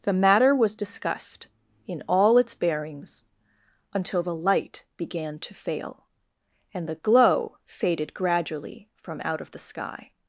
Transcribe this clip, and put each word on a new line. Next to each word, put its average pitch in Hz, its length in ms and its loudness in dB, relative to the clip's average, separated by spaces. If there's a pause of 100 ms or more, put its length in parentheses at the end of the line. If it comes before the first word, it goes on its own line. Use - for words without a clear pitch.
The 202 100 0
matter 202 420 6
was 226 200 2
discussed - 720 -6 (380)
in - 220 -8
all 202 300 6
its 247 160 2
bearings 151 720 -4 (680)
until 185 280 -2
the 170 140 -4
light 170 500 -2 (100)
began 156 440 -6
to - 140 -12
fail - 520 -8 (680)
and 170 140 -6
the 160 80 -6
glow 220 680 4
faded 165 480 -2
gradually 175 840 -4
from 156 280 -10
out 160 180 -4
of - 100 -14
the - 60 -14
sky. - 540 -10 (160)